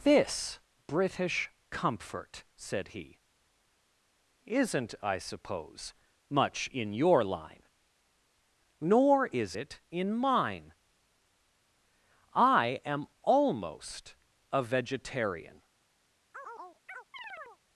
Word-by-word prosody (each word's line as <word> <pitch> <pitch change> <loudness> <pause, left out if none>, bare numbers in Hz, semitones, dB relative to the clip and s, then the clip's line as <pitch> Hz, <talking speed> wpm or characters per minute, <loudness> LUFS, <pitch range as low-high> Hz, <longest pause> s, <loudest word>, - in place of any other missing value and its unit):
This 290 0 +4 0.3
British 185 -1 0 0.2
comfort/ - - -5
said - - -6
he,' - - -14 1.3
isn't, 200 - 0
I 100 -2 -1
suppose, 80 - -10 0.3
much - - +1
in 115 -6 -5
your 155 - +5
line. 85 -5 -8 1.2
Nor 255 - +6
is 110 - -4
it - - -9
in 185 +4 -2
mine. 105 - 0 1.6
I 120 +2 +5
am 145 0 -4 0.2
almost 280 +1 0 0.3
a 135 - +2
vegetarian. 130 +2 -4
145 Hz, 75 wpm, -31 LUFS, -, 1.6 s, Nor